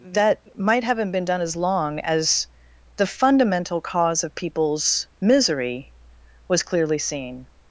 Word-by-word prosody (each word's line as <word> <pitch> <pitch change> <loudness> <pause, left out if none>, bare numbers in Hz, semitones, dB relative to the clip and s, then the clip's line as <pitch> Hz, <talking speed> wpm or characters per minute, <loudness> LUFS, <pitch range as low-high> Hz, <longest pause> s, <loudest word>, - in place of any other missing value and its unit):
That 205 +4 0
might 220 +5 +2
haven't 225 -5 -1
been 185 -1 -2
done 180 0 -1
as 165 -1 -3
long 170 -4 -1
as 160 - +2 0.5
the 200 - +3
fundamental 195 -8 +2
cause 165 -1 0
of 160 -2 -7
people's 155 -3 0
misery 155 - +2 0.6
was 180 -1 +2
clearly 160 -3 0
seen. 130 -4 -6
175 Hz, 130 wpm, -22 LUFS, 155-195 Hz, 0.6 s, the